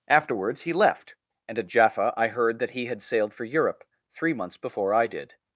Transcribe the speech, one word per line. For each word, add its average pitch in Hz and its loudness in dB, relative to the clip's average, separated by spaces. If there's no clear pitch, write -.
Afterwards 127 0
he 170 -6
left, - 0
and 113 -6
at 98 -6
Jaffa 110 4
I 113 0
heard 117 0
that 120 -4
he 123 -6
had 117 -8
sailed 107 0
for 120 -10
Europe 120 -2
three 165 -4
months 92 -8
before 104 -2
I 113 4
did." 78 -10